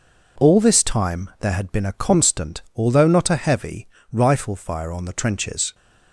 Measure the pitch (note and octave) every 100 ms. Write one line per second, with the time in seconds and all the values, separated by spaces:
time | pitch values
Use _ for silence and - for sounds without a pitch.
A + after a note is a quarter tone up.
0 | _ _ _ - D3 G3 A3+ - - A#2
1 | F#2 F2 F#2+ _ G#2+ F#2 G2 G#2+ G2 -
2 | - F3+ - - D#2 - - - A#2 C3+
3 | D#3+ F3 - E3+ - B2+ - D2 - _
4 | _ A2+ B2+ C#3+ - G2 - E2 D#2+ F2
5 | F2+ - A#2 G2 - - - _ _ _
6 | _